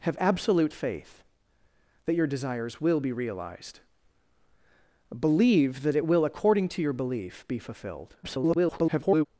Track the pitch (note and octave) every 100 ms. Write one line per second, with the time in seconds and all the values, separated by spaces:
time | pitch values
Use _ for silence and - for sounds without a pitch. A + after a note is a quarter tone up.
0 | - D#3+ F#3 F#3 - F3+ D#3 - C3+ E2+
1 | - - _ _ _ _ _ _ _ _
2 | - E3+ D#3 C3+ C3+ B2 A#2 - D#3+ D#3
3 | C3+ A#2+ A#2+ F#2+ F2 E2+ - - _ _
4 | _ _ _ _ _ _ _ _ _ _
5 | _ A#2 D#3 D#3 B3 G3 C3+ C3 D3 D3
6 | D#3+ F3 D3+ - G#3 G#3 F3+ - D3+ C3
7 | B2+ B2 F2+ - - A#2+ - A2+ G#2 D2+
8 | D#2+ - - C3+ D#3+ E3 F3 - E3 D3+
9 | - D#3+ D3+